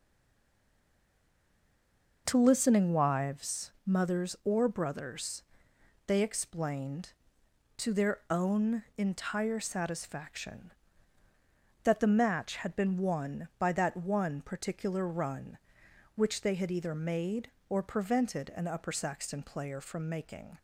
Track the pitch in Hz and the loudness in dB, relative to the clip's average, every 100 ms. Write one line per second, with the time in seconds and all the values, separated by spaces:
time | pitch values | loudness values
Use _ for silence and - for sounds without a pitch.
0 | _ _ _ _ _ _ _ _ _ _ | _ _ _ _ _ _ _ _ _ _
1 | _ _ _ _ _ _ _ _ _ _ | _ _ _ _ _ _ _ _ _ _
2 | _ _ - 247 240 262 269 214 180 165 | _ _ 2 6 8 8 6 6 6 4
3 | 143 135 139 143 - - - _ 196 185 | 4 4 0 -4 -8 -8 -10 _ 0 2
4 | 180 180 180 - 208 214 240 190 151 147 | 4 0 -2 -4 0 2 2 2 -2 -2
5 | 139 - - - _ - _ _ _ _ | -8 -8 -8 -10 _ -20 _ _ _ _
6 | - 202 214 - - 170 156 139 135 143 | 0 2 2 -2 -6 -4 -4 -2 -4 -6
7 | - _ _ _ _ _ _ - 240 202 | -10 _ _ _ _ _ _ -6 -2 2
8 | 202 - _ 170 185 208 220 226 - - | 2 0 _ 0 2 2 2 -2 -6 -4
9 | 202 185 - 208 220 226 - 190 170 170 | -2 -2 -4 -2 -2 -2 -4 -4 -4 -4
10 | - 143 151 - - - 175 _ _ _ | -8 -10 -10 -12 -12 -14 -18 _ _ _
11 | _ _ _ _ _ _ _ _ - 220 | _ _ _ _ _ _ _ _ 2 4
12 | 220 214 233 165 - - 190 185 196 185 | 6 6 4 2 -4 -8 -6 -2 0 0
13 | 190 160 139 143 165 _ 180 180 175 - | 0 -2 -4 -8 -12 _ 0 2 0 0
14 | 175 208 180 143 - 185 - - 202 185 | -2 0 0 -4 -8 -6 -6 -4 -2 -2
15 | 185 170 143 135 127 - _ _ - - | -2 -2 -2 -4 -10 -16 _ _ -20 -20
16 | _ - 214 - 208 185 185 180 165 156 | _ 0 2 2 -2 0 0 -2 -2 -4
17 | 165 170 175 220 233 _ _ 196 190 220 | -2 -2 -2 -4 -6 _ _ -2 0 -4
18 | 196 247 247 147 139 - 175 165 - - | 2 2 2 -2 -6 -6 -4 -4 -4 -4
19 | 151 139 - 143 - 151 143 135 - 170 | -4 -6 -8 -8 -8 -8 -6 -8 -8 -6
20 | 160 160 - - - 165 | -4 -6 -8 -14 -14 -18